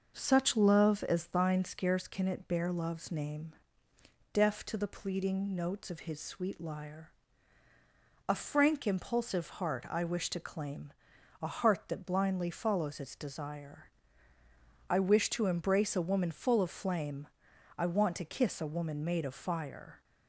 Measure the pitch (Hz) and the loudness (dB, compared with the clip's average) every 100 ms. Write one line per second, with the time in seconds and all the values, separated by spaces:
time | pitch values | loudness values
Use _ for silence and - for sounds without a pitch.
0 | _ - - 262 262 220 202 202 208 202 | _ -10 4 4 6 6 6 8 6 4
1 | - 170 - 180 185 185 185 - 180 185 | 0 0 0 0 2 2 0 -2 0 0
2 | - - 190 - - 170 175 175 165 165 | -2 -2 -2 -2 -4 -2 0 -2 -2 -6
3 | - 156 147 151 160 - _ _ _ _ | -6 -4 -4 -6 -10 -16 _ _ _ _
4 | - _ _ 208 208 208 - 202 196 - | -20 _ _ 4 4 2 -8 -4 -4 -4
5 | 196 190 190 190 196 185 170 202 - 165 | -4 -2 -2 -2 -2 -2 -2 -4 -8 -8
6 | - 151 - - 185 - 165 151 147 156 | -8 -8 -10 -6 -6 -4 -8 -8 -10 -14
7 | 160 _ _ _ _ _ _ _ _ _ | -20 _ _ _ _ _ _ _ _ _
8 | _ _ - 196 - 285 285 294 220 190 | _ _ -4 -4 0 4 4 4 0 -2
9 | - 240 233 180 160 - 170 127 - 165 | 0 -2 0 -4 -4 -4 -2 -2 -4 -4
10 | 170 175 - 165 - - 147 151 147 - | -2 -2 -4 -6 -8 -6 -6 -6 -12 -18
11 | _ - - - 160 - 226 196 - - | _ -20 -20 -8 -8 2 2 2 -2 -8
12 | 185 185 196 190 175 - 220 196 151 143 | -2 0 2 0 -2 -2 0 0 0 -4
13 | 139 - 143 135 147 147 143 151 - _ | -10 -8 -10 -8 -8 -8 -12 -18 -20 _
14 | _ _ - _ - - - - - 185 | _ _ -20 _ -20 -20 -20 -20 0 0
15 | 190 208 - - 202 175 190 190 208 190 | 6 4 4 0 0 2 4 4 4 0
16 | 165 196 175 - - 240 180 - 190 175 | 0 0 0 -2 2 2 2 -2 -2 -2
17 | 147 139 147 _ _ - - - 170 175 | -2 -6 -10 _ _ -20 -18 -2 0 2
18 | 208 170 165 - 226 - 151 160 165 147 | 2 0 -8 0 0 0 -4 -2 -2 -2
19 | 160 175 143 - - 165 147 120 - - | 0 0 -2 -4 -4 -4 -4 -10 -16 -20
20 | _ _ | _ _